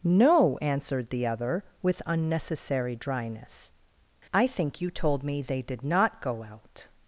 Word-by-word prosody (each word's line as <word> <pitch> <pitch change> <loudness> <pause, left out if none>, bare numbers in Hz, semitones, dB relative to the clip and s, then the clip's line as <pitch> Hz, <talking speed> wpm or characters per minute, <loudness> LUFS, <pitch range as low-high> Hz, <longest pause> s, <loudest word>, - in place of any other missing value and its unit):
"No," 250 - +7
answered 140 -4 -2
the 125 -1 -2
other, 120 - -1 0.2
with 180 -1 0
unnecessary 160 -6 -1
dryness; 120 -2 -6 0.6
"I 225 +7 +6
think 180 - -3
you 180 0 -2
told 145 -6 0
me 145 0 -2
they 130 -1 -3
did 130 -1 -8
not 180 +10 +3
go 120 -4 -4
out." 105 0 -16
145 Hz, 145 wpm, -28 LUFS, 125-175 Hz, 0.6 s, No